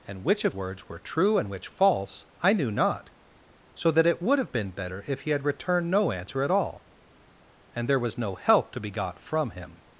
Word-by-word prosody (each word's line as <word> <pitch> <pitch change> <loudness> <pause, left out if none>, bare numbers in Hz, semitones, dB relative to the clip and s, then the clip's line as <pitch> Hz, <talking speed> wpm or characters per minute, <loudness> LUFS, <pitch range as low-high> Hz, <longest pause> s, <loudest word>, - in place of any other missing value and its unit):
And 95 -1 -10
which 205 +5 +2
of - - +1
words 95 0 -8
were - - -10
true 200 +6 +2
and 105 - 0
which 95 - -8
false 100 - +1 0.2
I 190 +4 +6
knew 145 - 0
not; 105 - 0 0.6
so 165 - +2
that 165 +1 +4
it 170 0 +2
would 275 +8 +4
have 260 - -3
been 105 -6 -2
better 95 +1 -7
if 135 -1 -3
he 150 - -3
had 145 -1 +1
returned 170 +4 0
no 200 +3 +3
answer 95 +9 -4
at 140 - 0
all; - - 0 0.9
and 120 +1 -3
there 135 -1 +4
was 120 -3 -3
no 105 -6 -3
help - - +3
to - - -5
be 105 -1 -6
got 95 -3 -5
from 155 -6 -2
him. 90 -1 -13
130 Hz, 220 wpm, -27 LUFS, -, 0.9 s, I